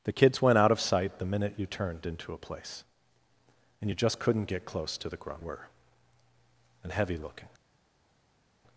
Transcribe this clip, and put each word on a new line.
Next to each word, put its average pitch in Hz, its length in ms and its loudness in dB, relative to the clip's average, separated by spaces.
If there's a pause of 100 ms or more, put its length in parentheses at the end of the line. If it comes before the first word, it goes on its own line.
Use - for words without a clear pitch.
The - 80 -2
kids 127 300 6
went 123 160 8
out 107 140 8
of 110 80 4
sight 95 400 0
the 92 60 -8
minute 101 320 -2
you 101 80 -4
turned 87 400 -6
into 82 280 -8
a 80 40 -10
place. - 460 -14 (960)
And 104 80 -2
you 98 60 -2
just 113 260 0
couldn't 110 260 0
get 92 200 -6
close 80 320 -6
to - 100 -10
the 78 80 -10
grown 76 240 -12
were, 80 300 -12 (1120)
and 85 100 -10
heavy 90 240 -2
looking. 76 320 -14 (1300)